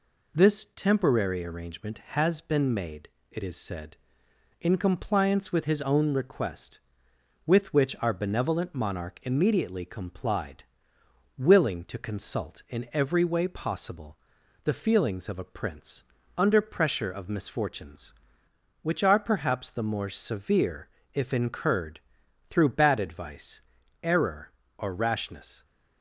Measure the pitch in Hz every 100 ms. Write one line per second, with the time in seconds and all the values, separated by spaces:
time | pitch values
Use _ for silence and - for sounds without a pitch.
0 | _ _ _ 151 202 208 - - 196 208
1 | 165 120 98 92 85 85 85 - 107 110
2 | - 147 160 160 - 151 139 110 85 76
3 | - _ _ - 95 82 - 82 76 -
4 | _ _ _ _ _ _ 170 185 196 185
5 | - 202 196 196 - 170 156 151 135 147
6 | 151 135 127 - 104 - - - _ _
7 | _ _ _ _ - 196 - 147 131 -
8 | 117 95 101 107 131 165 175 135 107 95
9 | 87 - 127 131 202 208 98 92 90 -
10 | 90 - 120 98 73 69 _ _ _ _
11 | _ _ _ - 131 196 123 87 90 117
12 | - 104 - 117 78 - _ 117 123 156
13 | 139 170 175 170 180 - 120 92 - 80
14 | 76 - _ _ _ _ - 135 - 226
15 | 131 92 - 90 92 - 98 73 - -
16 | _ _ _ - 196 214 214 - 156 -
17 | 98 92 90 104 - - 101 - 73 69
18 | - _ _ _ _ _ _ _ 156 165
19 | 196 208 208 196 139 127 - - 107 104
20 | 98 - - 104 - 202 104 80 - _
21 | _ 139 127 127 120 - 160 104 80 78
22 | _ _ _ _ _ - 151 123 151 123
23 | 90 80 78 71 - - _ _ _ _
24 | 165 175 107 76 - _ _ - 101 90
25 | 113 113 - 127 - - _ _ _ _